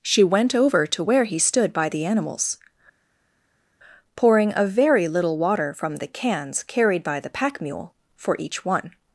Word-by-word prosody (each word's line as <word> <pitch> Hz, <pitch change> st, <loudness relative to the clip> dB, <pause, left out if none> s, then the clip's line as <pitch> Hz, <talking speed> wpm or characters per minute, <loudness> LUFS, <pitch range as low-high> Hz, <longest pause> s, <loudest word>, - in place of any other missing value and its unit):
She 210 Hz, -, +5 dB
went 210 Hz, +7 st, +2 dB
over 250 Hz, -, +3 dB
to 155 Hz, +2 st, -2 dB
where 250 Hz, +6 st, +3 dB
he 175 Hz, -8 st, -6 dB
stood 205 Hz, +5 st, +3 dB
by 160 Hz, -1 st, -1 dB
the 155 Hz, 0 st, -5 dB
animals, 215 Hz, +4 st, -2 dB, 1.6 s
pouring 220 Hz, -3 st, +4 dB
a 205 Hz, -, +2 dB
very 245 Hz, -, +3 dB
little 165 Hz, -1 st, -1 dB
water 165 Hz, -4 st, -1 dB
from 155 Hz, 0 st, -7 dB
the 140 Hz, -, -9 dB
cans 200 Hz, -, -4 dB
carried 210 Hz, -9 st, +1 dB
by 145 Hz, -2 st, -3 dB
the -, -, -12 dB
pack 275 Hz, +1 st, -3 dB
mule 145 Hz, -3 st, -10 dB, 0.2 s
for -, -, -2 dB
each -, -, -7 dB
one. -, -, -3 dB
195 Hz, 170 wpm, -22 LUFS, 160-235 Hz, 1.6 s, She